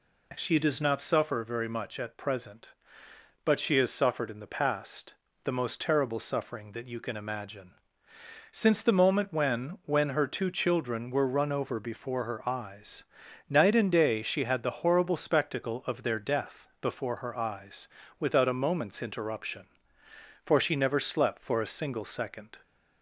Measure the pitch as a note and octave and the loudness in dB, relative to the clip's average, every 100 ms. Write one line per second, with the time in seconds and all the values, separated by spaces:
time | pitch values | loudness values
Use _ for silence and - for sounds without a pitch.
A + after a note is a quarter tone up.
0 | _ _ _ - - D#3 D3 C3 D3 C#3 | _ _ _ -10 0 2 2 2 0 0
1 | - D#3+ D#3 A#2+ A2+ A#2+ A2+ A2+ G2+ - | 2 2 2 -4 -2 -4 -2 -4 -6 -8
2 | A#2+ - - C3 G#2+ G#2+ - _ _ - | -10 -6 -4 -4 -6 -16 -20 _ _ -20
3 | - - - _ - C#3+ - C#3 B2 - | -20 -20 -20 _ 0 2 4 2 2 2
4 | C3 - A2 G#2+ G#2+ - C#3 G2+ - - | 2 2 -8 -8 -12 -2 -2 -2 -8 -12
5 | - _ _ _ - B2+ B2 - - D3+ | -14 _ _ _ -4 -2 -4 -2 0 0
6 | C3 A2+ - B2+ - A2 G#2+ A2+ B2 A#2 | 0 -2 -2 -4 -4 -12 -10 -12 -10 -8
7 | B2 A2 G#2+ G#2+ G2+ G#2 F2+ _ _ _ | -6 -6 -6 -6 -8 -14 -18 _ _ _
8 | _ - - - - - A3 G#3+ - F#3+ | _ -20 -20 -20 -8 2 4 4 4 6
9 | F#3 F#3+ G3 D#3 C#3+ A#2+ C3 F3+ - D3 | 6 4 0 0 0 0 -4 -10 0 2
10 | D3 C#3 C#3 - F#3 - F3 F3 B2+ A#2 | 2 0 0 0 -2 0 2 2 0 -4
11 | A#2+ C3 C3+ C#3 D3 C#3+ C3+ A#2 A2 A2 | -2 0 2 2 0 -2 -2 -4 -4 -8
12 | - B2+ A2+ A2 - B2+ G#2 G2+ G#2 - | -4 -4 -2 -4 -4 -4 -8 -12 -12 -12
13 | - - - - _ C#3+ F#3 A3+ G3 E3+ | -14 -20 -20 -20 _ 6 6 6 4 6
14 | D3 A2 A2 - A#2+ B2+ A#2+ - E3+ F3 | 6 4 0 -2 0 0 -2 -2 2 2
15 | F3 F3 - D#3+ - A#2+ A#2+ A#2+ - A2+ | 2 -2 2 2 2 -6 -4 -4 -4 -4
16 | A#2 A2 G#2 C#3 - - - _ B2 - | -2 -2 0 -2 -2 -16 -20 _ -6 -4
17 | B2+ A#2 B2 A#2 A2+ G2 G2 - - - | -6 -4 -6 -4 -4 -6 -12 -14 -14 -18
18 | - _ D3+ C#3+ B2+ B2+ C#3 F3 A2 - | -20 _ 2 4 4 2 0 0 -4 -6
19 | A2+ A2 G#2+ A2 - G2 F#2+ _ _ _ | -6 -6 -6 -6 -8 -10 -16 _ _ _
20 | - - - - - D3 - D3 C3+ C#3 | -20 -20 -20 -20 4 4 4 2 2 2
21 | - - B2+ - - A#2 G#2+ - D3 A#2 | 0 2 2 0 -2 0 0 -2 -4 -4
22 | G#2 - A2 - G#2 - _ _ _ _ | -6 -6 -6 -10 -18 -20 _ _ _ _